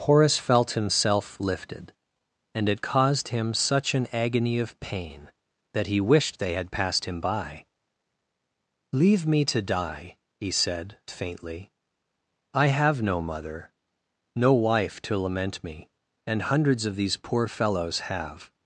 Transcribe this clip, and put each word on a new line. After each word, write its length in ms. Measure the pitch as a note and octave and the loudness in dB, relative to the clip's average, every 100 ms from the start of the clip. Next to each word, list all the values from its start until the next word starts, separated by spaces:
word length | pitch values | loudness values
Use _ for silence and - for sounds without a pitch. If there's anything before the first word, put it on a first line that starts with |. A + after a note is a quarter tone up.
Horace 340 | - D3 D3+ - | 8 8 8 4
felt 320 | - B2 A#2+ | 4 4 4
himself 680 | A#2 G#2 - A2 G#2 - - | 0 0 0 2 2 0 -4
lifted, 540 | G2 F#2 - - - _ _ _ _ _ _ | -2 -2 -6 -14 -14 _ _ _ _ _ _
and 120 | A2 G#2 | -2 0
it 140 | G#2 | 0
caused 460 | - C3+ C3+ C#3+ - | 0 2 4 2 -2
him 260 | A#2+ A2+ | -2 -2
such 400 | A2 - C#3 - | -2 0 0 0
an 140 | C3+ B2 | -2 -2
agony 460 | A#2 A#2+ A#2+ A#2 A#2+ | -2 0 0 0 0
of 220 | A#2 - | -4 -8
pain 500 | - G2 E2 C#2+ C#2+ _ _ _ _ | -8 -8 -8 -14 -20 _ _ _ _
that 120 | G#2+ | -4
he 160 | G2+ G2+ | 0 0
wished 380 | G2 D3+ - - | 4 4 4 -4
they 140 | F#2+ | -4
had 180 | F2 F2+ | -4 -4
passed 340 | - F#2+ - | -2 -2 -2
him 160 | - F2 | -4 -4
by." 460 | F2+ G#2 D#2+ D2+ _ _ _ _ _ _ _ _ _ _ _ _ _ | -2 -2 -6 -14 _ _ _ _ _ _ _ _ _ _ _ _ _
Leave 320 | B2+ F#3 G#3 D#3 | 2 4 4 2
me 180 | D3+ | 2
to 180 | C#3+ A#2 | 2 0
die," 560 | G2 F#2 E2+ D2 F2 - _ _ | 0 -2 -2 -8 -16 -20 _ _
he 140 | G2+ | -6
said, 460 | - - E2+ F#2+ - - | -2 -2 -4 -8 -16 -20
faintly." 640 | - F2+ F2 E2+ E2 G2 _ _ _ _ _ _ _ _ | -8 -8 -6 -10 -12 -14 _ _ _ _ _ _ _ _
I 140 | C3+ C#3+ | 0 2
have 340 | C3+ D3+ C#3 | 2 0 2
no 180 | G#2 F2+ | 0 0
mother, 520 | E2 D#2 D#2 D#2+ - _ _ _ _ _ _ A#2 | -2 -6 -8 -12 -14 _ _ _ _ _ _ 2
no 180 | B2 | 4
wife 480 | C3 A2 A2+ F#2 - | 6 4 2 0 -6
to 160 | - G2+ | -4 -2
lament 460 | F#2 F#2 F#2+ - | 0 -2 -4 -4
me, 240 | F2 D#2+ - _ _ _ - | -12 -12 -18 _ _ _ -6
and 160 | A2 | -4
hundreds 420 | F#2+ C#3 C#3+ B2 | 0 2 2 2
of 100 | A2 | -2
these 220 | G2 G2 - | -2 -2 -2
poor 300 | - A#2+ A2+ | -2 -2 -2
fellows 540 | - G#2+ F#2+ E2+ - | 0 0 0 -2 -6
have." 500 | - F#2 D#2 D#2 - _ | -6 -6 -8 -12 -20 _